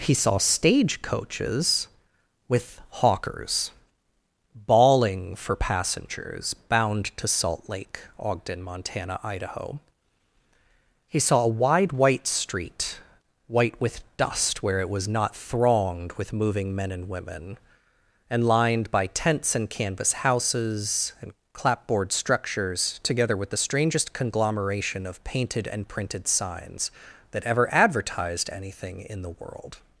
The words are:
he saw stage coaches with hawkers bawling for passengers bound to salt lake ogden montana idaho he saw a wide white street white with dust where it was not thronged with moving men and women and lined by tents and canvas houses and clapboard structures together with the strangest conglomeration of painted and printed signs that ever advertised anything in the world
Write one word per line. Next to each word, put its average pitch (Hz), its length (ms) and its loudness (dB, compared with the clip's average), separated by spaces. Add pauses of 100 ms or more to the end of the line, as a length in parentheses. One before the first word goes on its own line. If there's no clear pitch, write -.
he 143 140 4
saw 98 240 2
stage 208 640 4
coaches - 840 -2 (640)
with - 400 0
hawkers - 800 0 (840)
bawling 110 800 6
for - 200 -4
passengers - 1000 -4
bound 107 640 0
to - 100 -4
salt - 420 -2
lake 98 300 -10 (200)
ogden 92 440 -6
montana 90 580 -6
idaho 101 580 -8 (1300)
he 156 120 -2
saw 127 240 4
a 113 120 2
wide 151 380 4
white 131 320 4
street - 720 -6 (480)
white 117 340 2
with - 220 -2 (160)
dust - 460 0
where 95 160 2
it 92 100 -2
was 98 180 -2
not 107 280 0
thronged 98 760 0
with - 200 -6
moving 101 420 0
men 98 160 -4
and 90 160 -8
women 90 520 -10 (680)
and 120 200 2
lined 113 420 4
by 98 160 2
tents - 480 0
and 110 160 0
canvas 98 440 -2
houses 113 1080 0
and - 100 -14 (220)
clapboard 113 580 0
structures - 920 -2
together 117 340 2
with 98 140 -4
the 104 60 -2
strangest 156 560 0
conglomeration 104 920 -2
of 92 180 -10
painted 117 440 -2
and 107 200 -6
printed 98 400 -6
signs - 640 -4 (440)
that 107 100 -4
ever 120 280 2
advertised 110 800 2
anything 95 500 -10
in 104 200 -10
the 87 140 -8
world - 460 -14 (200)